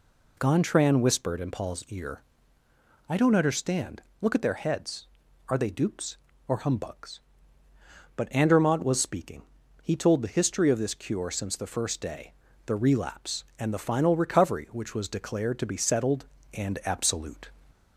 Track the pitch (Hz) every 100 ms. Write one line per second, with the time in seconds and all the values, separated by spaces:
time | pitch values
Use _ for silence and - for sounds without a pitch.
0 | _ _ _ _ 135 160 175 170 147 139
1 | 123 - 92 85 90 - 95 85 - 98
2 | 73 67 _ _ _ _ _ _ _ _
3 | - 180 254 208 151 - - 180 101 -
4 | _ _ 220 220 117 92 156 131 - -
5 | - _ _ _ - 131 117 90 - -
6 | - - _ _ - 127 147 117 80 -
7 | - - _ _ _ _ _ _ - -
8 | - - 110 131 156 160 156 160 131 131
9 | - 90 - 73 - _ _ _ - 160
10 | 170 156 107 - 180 - 160 117 107 -
11 | - 101 87 - 98 - 101 - 117 -
12 | 87 76 - _ _ _ - 107 131 131
13 | 78 - - - - - 110 104 - 117
14 | 160 165 165 - 185 87 73 117 110 113
15 | 98 101 - 107 110 123 107 95 - 117
16 | 127 139 - - _ - 98 92 - 90
17 | - 85 78 - - - _ _ _